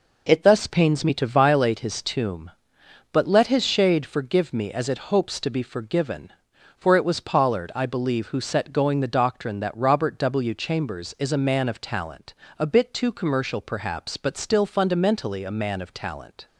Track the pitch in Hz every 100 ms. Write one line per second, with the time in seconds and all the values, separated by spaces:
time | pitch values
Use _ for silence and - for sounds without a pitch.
0 | _ _ - 160 196 214 - 175 160 151
1 | 160 139 120 135 139 147 120 110 113 -
2 | - - 110 85 82 _ _ _ - -
3 | _ 160 151 208 233 254 - - 190 165
4 | - 147 131 180 165 117 104 110 127 127
5 | - 202 180 - 139 127 120 123 110 170
6 | 143 82 - _ _ _ - _ 180 185
7 | 156 170 - 156 135 107 85 127 131 127
8 | 127 117 107 135 - 151 - 139 143 143
9 | 131 131 123 - 120 101 104 113 131 147
10 | 156 - 131 135 120 107 - 160 135 90
11 | 87 - 135 143 135 135 131 107 - 107
12 | 82 67 - _ - - 151 233 247 -
13 | 247 - 165 131 127 113 - 107 101 82
14 | - - - - - 208 208 - 190 175
15 | 190 214 110 98 95 107 104 95 90 -
16 | 95 73 - - -